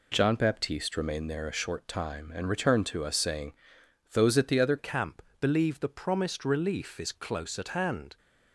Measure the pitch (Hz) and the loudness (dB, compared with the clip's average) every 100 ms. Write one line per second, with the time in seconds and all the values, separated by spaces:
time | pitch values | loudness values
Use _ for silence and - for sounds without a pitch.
0 | _ - 101 113 113 - - 76 - - | _ 4 4 6 2 2 -4 -2 -2 -2
1 | 78 76 78 78 76 - - 82 - 98 | -2 -2 -4 -4 -4 -4 -4 -4 -4 -4
2 | 80 73 78 82 90 107 139 120 95 87 | -4 -6 -10 -6 -2 2 4 4 2 -2
3 | 76 - 87 76 71 - - - _ _ | -2 -2 -2 -2 -8 -12 -20 -20 _ _
4 | _ - 113 123 131 131 127 139 - 135 | _ 4 6 6 4 2 4 0 -2 -4
5 | 90 - _ _ 131 156 160 143 - - | -4 -8 _ _ 0 2 2 0 -6 -4
6 | - 190 180 - 135 143 180 147 - - | -2 0 0 -2 0 0 0 -2 -6 -8
7 | 82 - - 95 82 - 92 175 185 98 | -8 -8 -6 -4 -4 -8 -6 -2 -2 -2
8 | 69 - _ _ _ | -8 -18 _ _ _